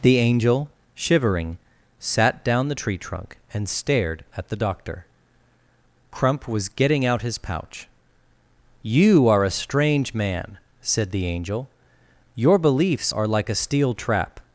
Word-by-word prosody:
The 125 0 +6
Angel, 120 +4 +2 0.2
shivering, 90 - 0 0.4
sat - - +1
down 120 +3 +1
the 145 - -3
tree 110 -8 -4
trunk - - -12 0.2
and 105 -2 -5
stared 100 - -1
at - - -9
the - - -6
Doctor. - - -6 1.0
Crump 130 +2 -1
was 105 -4 -3
getting 135 +4 +2
out 120 -3 +1
his 115 -2 -4
pouch. - - -10 0.9
"You 155 - +5
are 105 -3 +5
a 95 - +1
strange 140 - 0
man," 100 -1 -4 0.2
said 110 -6 0
the 95 -3 -3
Angel. 100 +9 -5 0.7
"Your 165 - +5
beliefs 155 - +2
are 110 0 -1
like 110 -1 -1
a 110 - -2
steel 140 +4 0
trap." - - -3
120 Hz, 140 wpm, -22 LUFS, 105-140 Hz, 1.0 s, The